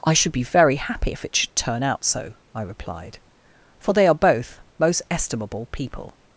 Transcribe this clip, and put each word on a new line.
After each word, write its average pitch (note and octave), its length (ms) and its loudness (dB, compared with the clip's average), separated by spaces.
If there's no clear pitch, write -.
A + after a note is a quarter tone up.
"I D#3+ 100 2
should D#3+ 180 2
be B2 120 -2
very D3 340 4
happy - 360 -4
if - 140 -10
it - 100 -12
should - 220 -2
turn A#2+ 260 -2
out C3+ 220 -2
so," - 260 -4
I A2 60 -6
replied; F2 580 -12
"for - 140 -2
they G3 160 6
are D#3+ 80 6
both D3 400 2
most E3 300 2
estimable A2 640 -6
people." - 420 -8